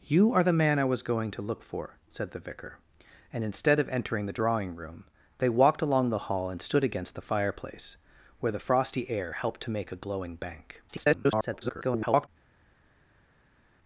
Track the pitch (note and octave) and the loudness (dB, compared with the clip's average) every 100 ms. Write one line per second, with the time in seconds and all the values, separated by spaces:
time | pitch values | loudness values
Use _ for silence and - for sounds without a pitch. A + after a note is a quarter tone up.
0 | - D#3 G#3+ G3 F3 E3 D#3 C#3+ C3+ B2+ | 2 4 6 6 4 4 4 4 2 0
1 | - A#2 A2 - G#2 A2+ - F2 D2+ - | 0 0 0 -4 -6 -6 -6 -8 -8 -14
2 | _ - G2 F2+ F2 - - - _ _ | _ -8 -8 -6 -10 -12 -14 -16 _ _
3 | - - _ B2 G#2+ - D3+ D3 C3 B2+ | -20 -20 _ -6 -4 0 2 2 2 -2
4 | - A2 G2+ F#2+ A2+ A2+ F#2 E2+ D#2+ E2 | -2 -4 -2 0 0 0 -2 -8 -12 -14
5 | - _ _ - B2+ A#2 C3+ D#3 D3+ C3 | -20 _ _ -2 0 6 6 6 2 2
6 | B2+ G#2+ - G2 F#2 F2+ - C#3+ C3+ G2 | 2 0 -2 -2 -2 -4 0 2 2 -2
7 | F2+ - - G#2+ G2+ - - - - - | -6 -10 -4 0 0 -4 -12 -8 -8 -8
8 | _ - - _ A#2+ G#2 - B2+ C3 C3 | _ -20 -20 _ -4 -4 2 2 2 -4
9 | A#2 G#2+ F2 D2+ A#2 - - G#2+ F#2 F#2 | -4 -4 -4 -4 -4 -4 -6 -4 -6 -8
10 | G2 G2 F2 E2+ F2+ E2 - - - - | -6 -6 -6 -8 -10 -10 -18 -20 -10 0
11 | D3 C#3+ B2 A2 - G#2 - - B2+ A2+ | 2 2 2 2 -2 -4 -6 -4 -2 0
12 | A2 A2 - _ _ _ _ _ _ _ | 2 2 2 _ _ _ _ _ _ _
13 | _ _ _ _ _ _ _ _ | _ _ _ _ _ _ _ _